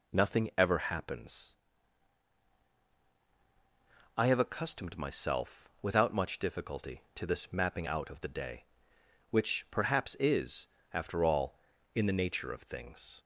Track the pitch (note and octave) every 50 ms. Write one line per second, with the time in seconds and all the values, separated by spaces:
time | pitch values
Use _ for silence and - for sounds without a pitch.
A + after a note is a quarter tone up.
0 | _ _ - F#2 G2+ - - A#2 A2 - _ - F#2 F2 F2 E2 - - F2+ D#2+
1 | - - C#2 A#1 - - - - - - - _ _ _ _ _ _ _ _ _
2 | _ _ _ _ _ _ _ _ _ _ _ _ _ _ _ _ _ _ _ _
3 | _ _ _ _ _ _ _ _ _ _ _ _ _ _ _ _ _ _ _ -
4 | - _ _ - A#2 B2+ C3 A#2+ B2 - - - E3 D#3+ - - - D#2+ - E2+
5 | C#2 C#2 - - - - C2+ B1+ B1 - - - - - _ _ - G2+ G2 G#2+
6 | A#2 - F#2+ G2+ F#2 - - - - F2+ - - - - D2 C#2 - C#2 C2 -
7 | _ _ _ - F#2 E2 F2 - - - - F2+ F#2 F#2 - F2+ E2 C#2+ D#2 D#2
8 | C#2+ - E2 - - D2 C2+ C#2+ C2+ B1 A#1+ - _ _ _ _ _ _ _ _
9 | _ _ _ _ _ _ - A2+ - - - - - _ - A2 G#2 A2+ C3+ C3+
10 | - - - - C#3 D3 C#3+ F2+ B1+ B1 - - - _ _ _ _ _ - F2
11 | E2 - - E2+ E2 D#2+ D#2 C#2+ C#2 - _ _ _ _ _ _ _ _ _ A2+
12 | G#2+ G2+ G2 F#2 F#2 F2+ - - - B1 A#1+ - - _ D#2 - D#2+ D#2+ D2+ -
13 | - - - - _